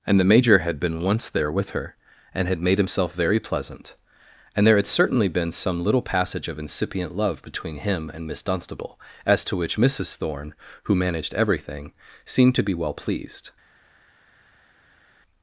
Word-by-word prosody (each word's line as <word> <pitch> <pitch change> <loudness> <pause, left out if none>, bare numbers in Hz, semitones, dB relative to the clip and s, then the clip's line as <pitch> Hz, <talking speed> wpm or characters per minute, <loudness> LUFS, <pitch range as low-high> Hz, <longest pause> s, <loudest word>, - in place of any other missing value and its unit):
And 100 - +4
the 90 - +3
major 110 0 +7
had 85 -3 -4
been 80 -1 -3
once 100 +6 0
there - - -1
with - - -3
her, - - -7 0.4
and 95 -1 -2
had 90 -2 -2
made 90 +3 +2
himself 95 -2 +1
very 90 +5 +1
pleasant, - - -7 0.6
and 100 0 +3
there 110 0 +7
had 100 0 +2
certainly 105 +1 +3
been 85 -1 -2
some 85 0 0
little 130 +7 +2
passage 90 -4 -2
of 80 -3 -8
incipient 85 +4 -3
love 105 0 -2
between 80 -2 -8
him 80 -1 -3
and 80 +1 -10
Miss 80 - -2
Dunstable, 95 -2 -6 0.3
as - - +5
to - - -1
which 90 +3 -3
Missus 135 +4 +4
Thorne, 75 0 -7 0.3
who 100 - +1
managed 90 -3 -2
everything, 75 0 -2 0.3
seemed 125 0 +5
to - - +2
be 100 -2 -2
well 85 - -4
pleased. - - -6
90 Hz, 170 wpm, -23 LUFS, 85-100 Hz, 0.6 s, major